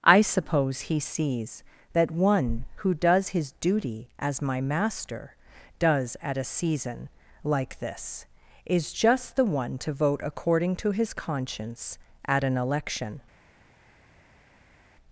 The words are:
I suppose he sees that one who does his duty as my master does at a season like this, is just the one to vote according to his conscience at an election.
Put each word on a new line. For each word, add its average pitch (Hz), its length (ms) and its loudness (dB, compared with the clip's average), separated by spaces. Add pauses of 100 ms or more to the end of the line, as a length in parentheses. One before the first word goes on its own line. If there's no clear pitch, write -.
I 185 180 10
suppose 139 600 0
he 156 180 -2
sees 131 640 -4 (300)
that 165 180 2
one 185 540 2 (100)
who 185 180 0
does 180 360 2
his 156 240 -2
duty 143 640 -2
as 143 240 -4
my 131 200 -2
master 143 720 -4 (440)
does 143 420 2
at 139 160 -4
a 131 60 -2
season 131 680 -4 (340)
like 143 360 -2
this, - 460 -10 (400)
is 175 280 0
just - 420 4
the 254 100 6
one 135 340 0
to 156 140 -4
vote 143 300 2
according 170 540 0
to 208 140 -2
his 214 220 -2
conscience 127 840 -6 (300)
at 139 160 2
an 131 140 2
election. 127 640 -4 (1900)